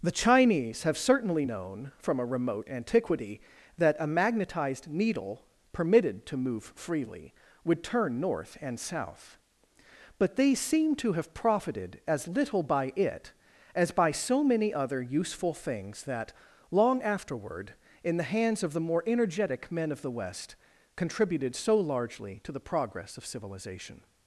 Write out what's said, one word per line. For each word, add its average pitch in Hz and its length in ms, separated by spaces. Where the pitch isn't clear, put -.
The 170 80
Chinese 220 680
have 160 160
certainly 202 480
known, 107 560
from - 220
a 123 60
remote 120 440
antiquity, 131 720
that 156 200
a 160 60
magnetized 170 840
needle, 151 560
permitted 165 540
to 147 100
move 127 380
freely, 110 580
would 165 180
turn 170 360
north 139 420
and 127 180
south; - 600
but 185 160
they 269 180
seem 311 440
to 214 160
have 156 200
profited 156 760
as 151 200
little 202 340
by 139 340
it - 380
as 175 160
by 170 220
so 254 320
many 226 280
other 135 300
useful 156 540
things 104 480
that, 117 280
long 247 320
afterward, 110 720
in 170 140
the 151 120
hands 220 320
of 156 120
the 165 120
more 165 220
energetic 202 640
men 160 200
of 139 120
the 135 80
West, 104 440
contributed 170 600
so - 200
largely 120 680
to - 80
the 135 160
progress 110 500
of - 80
civilization. 98 800